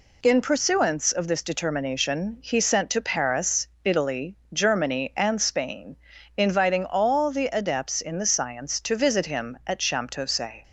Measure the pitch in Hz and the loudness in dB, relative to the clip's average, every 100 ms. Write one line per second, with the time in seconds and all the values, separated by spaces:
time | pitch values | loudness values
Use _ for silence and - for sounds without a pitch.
0 | _ - 247 254 - 294 - 381 208 156 | _ 2 4 4 4 2 2 2 2 2
1 | - - 170 165 - 160 165 147 135 131 | -2 -2 -2 -2 -2 -2 -2 -2 -2 -2
2 | - 147 196 233 - 233 220 214 180 226 | 0 0 -2 -6 -2 0 2 2 0 -4
3 | - 165 135 131 185 - - _ 196 170 | -2 0 0 0 0 -2 -4 _ 0 2
4 | 139 127 151 - _ 156 208 208 147 131 | 2 -2 -6 -12 _ 0 2 2 2 0
5 | 135 - 208 220 - 156 131 104 90 - | -4 0 0 0 -2 -2 -6 -10 -14 -18
6 | - - - - 202 190 185 185 185 190 | -20 -20 -10 0 2 4 2 2 0 2
7 | 220 277 302 277 269 214 196 135 - - | 4 4 2 0 -2 -2 0 -2 -2 -6
8 | 156 165 208 - 123 120 139 - - 226 | -4 -4 0 0 -2 -8 -8 -6 -2 2
9 | 285 214 151 135 117 127 - 185 - 135 | 2 2 0 -4 -4 -8 -8 -2 -2 -2
10 | 120 - 135 - 117 110 - | -4 -6 -4 -4 -4 -10 -20